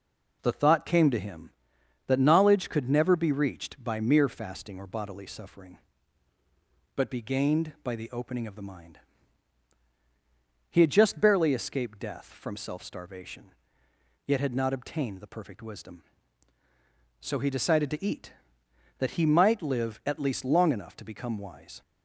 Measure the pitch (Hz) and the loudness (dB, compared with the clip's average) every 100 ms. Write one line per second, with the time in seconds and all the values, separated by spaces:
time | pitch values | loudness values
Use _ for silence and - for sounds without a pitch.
0 | _ _ _ _ 123 - 147 160 - 170 | _ _ _ _ -4 2 4 4 2 4
1 | 156 117 98 82 82 _ _ _ _ _ | 4 2 -6 -12 -16 _ _ _ _ _
2 | - 131 135 170 202 202 - 151 127 147 | -2 2 6 6 6 4 2 -4 0 2
3 | 160 175 165 139 143 85 - - 120 110 | 4 2 2 0 -2 -4 -14 -8 -6 -2
4 | 110 151 139 - 98 95 - 95 98 110 | 4 4 4 -2 -10 -10 -12 -12 -8 -8
5 | 104 98 95 - 98 - 92 92 _ _ | -8 -10 -12 -14 -16 -16 -20 -20 _ _
6 | _ _ _ _ _ _ _ _ _ - | _ _ _ _ _ _ _ _ _ -4
7 | 123 123 110 135 143 156 156 - 127 113 | -2 -4 -4 0 2 2 -2 -8 -8 -6
8 | 113 120 120 123 113 101 101 92 82 - | -6 -8 -6 -8 -8 -10 -12 -12 -18 -20
9 | _ _ _ _ _ _ _ _ _ _ | _ _ _ _ _ _ _ _ _ _
10 | _ _ _ _ _ _ _ 170 160 196 | _ _ _ _ _ _ _ 4 6 6
11 | 214 147 208 196 160 127 - 139 120 104 | 4 4 2 4 2 0 -2 -4 -6 -8
12 | 110 87 - - 120 101 - 92 - 95 | -10 -10 -16 -12 -10 -10 -10 -10 -10 -14
13 | 90 95 90 - 104 _ _ _ _ _ | -12 -14 -14 -16 -20 _ _ _ _ _
14 | _ _ - 139 139 123 131 131 - 160 | _ _ -2 -2 0 0 0 -2 -6 -4
15 | 123 95 98 113 101 95 113 104 - 90 | -4 -6 -12 -12 -14 -12 -12 -12 -14 -18
16 | _ _ _ _ _ _ _ _ _ _ | _ _ _ _ _ _ _ _ _ _
17 | _ _ - 135 139 131 - 156 147 151 | _ _ -6 -2 -2 -2 2 2 0 -4
18 | 202 - - - _ _ _ _ _ _ | -4 -6 -10 -20 _ _ _ _ _ _
19 | 131 - 156 156 202 226 151 127 117 104 | -4 2 4 6 4 2 -2 -2 -2 -4
20 | - 147 139 127 127 160 175 113 87 - | -6 -2 -2 -2 2 4 4 0 -6 -14
21 | 107 107 123 107 98 82 80 - _ _ | -14 -10 -6 -6 -8 -14 -18 -20 _ _